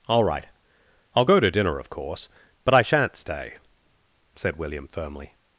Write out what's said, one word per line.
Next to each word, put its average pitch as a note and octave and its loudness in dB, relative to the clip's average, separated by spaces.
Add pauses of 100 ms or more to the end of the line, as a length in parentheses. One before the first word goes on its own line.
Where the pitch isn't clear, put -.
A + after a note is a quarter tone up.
"All A#2 4
right, D2+ -2 (680)
I'll B2 4
go F#3 6
to G2 4
dinner, E2+ 0
of B1+ -16
course; - -10 (340)
but B2+ 4
I B2+ 8
sha'n't C3+ 0
stay," C#2 -10 (840)
said E2 -6
William, D2 -8
firmly. D2 -12 (240)